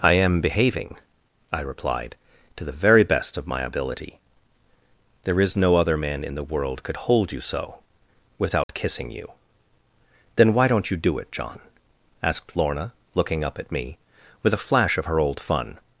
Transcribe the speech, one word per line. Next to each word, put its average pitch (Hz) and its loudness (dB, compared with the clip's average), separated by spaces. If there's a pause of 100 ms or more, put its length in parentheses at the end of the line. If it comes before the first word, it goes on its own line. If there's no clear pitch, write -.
'I 87 6
am 90 4
behaving.' - 0 (580)
I 78 -6
replied, 64 -6 (400)
'to 85 -10
the 73 -8
very 101 6
best - 0
of 73 -8
my 65 -4
ability. 65 -6 (1040)
There 92 2
is 95 2
no 92 4
other 82 4
man 73 -4
in 71 -8
the 73 -6
world 69 -4
could - -8
hold 113 2
you 65 -8
so, - -8 (600)
without 92 -2
kissing - -4
you.' - -14 (1000)
'Then 110 6
why 127 4
don't 113 0
you 95 -2
do 80 0
it, - -12
John?' - -10 (640)
asked - -4
Lorna, 78 -2 (200)
looking 82 0
up 71 -6
at - -12
me, 67 -6 (420)
with 107 2
a - -6
flash 120 0
of 87 -4
her 80 0
old 71 0
fun. 62 -4 (220)